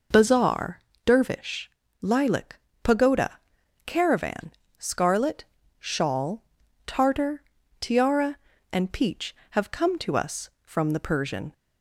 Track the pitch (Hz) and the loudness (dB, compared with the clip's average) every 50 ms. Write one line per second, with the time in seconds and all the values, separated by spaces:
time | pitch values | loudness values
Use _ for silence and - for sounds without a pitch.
0 | _ _ - 214 220 220 254 247 220 165 - - - - 175 _ _ _ _ _ | _ _ 4 4 6 6 4 4 4 2 0 -2 -6 -8 -10 _ _ _ _ _
1 | _ - 240 262 254 - - - - - - - - _ _ _ _ _ _ _ | _ 4 4 4 4 0 -4 -8 -8 -12 -12 -12 -12 _ _ _ _ _ _ _
2 | - 185 233 262 285 254 175 - - _ - _ _ _ _ _ _ - 233 214 | -2 0 0 0 2 0 -2 -2 -4 _ -20 _ _ _ _ _ _ 2 4 4
3 | 254 269 269 - - - - _ _ _ _ _ _ _ _ _ _ - - 330 | 4 4 4 2 -2 -4 -6 _ _ _ _ _ _ _ _ _ _ -4 0 0
4 | 359 339 262 165 - - - - - 160 _ _ _ _ _ _ - - - - | 2 2 2 0 -2 -8 -8 -10 -14 -16 _ _ _ _ _ _ -10 -10 -2 0
5 | 180 175 185 208 247 311 311 - - _ _ _ _ _ _ _ - - - - | 2 2 4 2 0 -2 -4 -8 -18 _ _ _ _ _ _ _ -10 -8 -2 -2
6 | 170 147 131 131 135 156 208 226 _ _ _ _ _ _ _ _ _ - - - | -2 0 0 -2 -2 -4 -6 -8 _ _ _ _ _ _ _ _ _ -6 0 2
7 | 262 269 269 - 285 285 302 285 _ _ _ _ _ _ _ _ - - 233 240 | 2 2 2 0 -2 -2 -4 -8 _ _ _ _ _ _ _ _ -6 0 2 2
8 | 254 269 285 285 285 285 285 _ _ _ _ _ _ _ - 185 185 185 - - | 2 2 2 0 0 -2 -4 _ _ _ _ _ _ _ -2 -2 -2 -2 -2 -2
9 | 277 190 - _ - - _ _ _ _ - 214 202 - - - 330 370 370 320 | -2 -2 -2 _ -12 -14 _ _ _ _ -4 -4 -4 -4 -4 -2 -2 -2 -2 -2
10 | - - 147 123 - - - - - - _ _ _ _ - 170 156 151 151 156 | -6 -2 -2 -2 -2 -4 -8 -12 -14 -16 _ _ _ _ -4 -2 -2 -2 -2 -4
11 | - - 165 139 139 135 - 98 - 151 _ _ _ _ _ _ | -2 -4 -4 -4 -2 -6 -8 -8 -10 -12 _ _ _ _ _ _